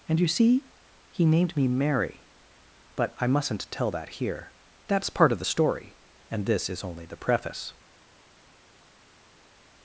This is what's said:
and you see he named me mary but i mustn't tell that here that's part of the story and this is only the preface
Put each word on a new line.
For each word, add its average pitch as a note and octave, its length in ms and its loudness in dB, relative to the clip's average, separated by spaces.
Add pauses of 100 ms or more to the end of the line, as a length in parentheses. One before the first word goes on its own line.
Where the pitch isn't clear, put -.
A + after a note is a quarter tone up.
and D#3+ 120 2
you F3 80 4
see A#3+ 380 4 (440)
he - 160 2
named D#3+ 320 4
me C3+ 120 2
mary B2+ 600 -2 (680)
but B2 240 -2
i B2 60 0
mustn't B2+ 460 -2
tell A#2 220 -2
that D#2+ 280 -10
here G2+ 320 -6 (340)
that's G3 220 -2
part D3+ 220 4
of G#2 80 -2
the G#2+ 60 -6
story - 540 -2 (340)
and G#2+ 160 -4
this A2 240 0
is F#2 140 -8
only E2+ 200 -10
the E2+ 120 -14
preface - 580 -4 (2000)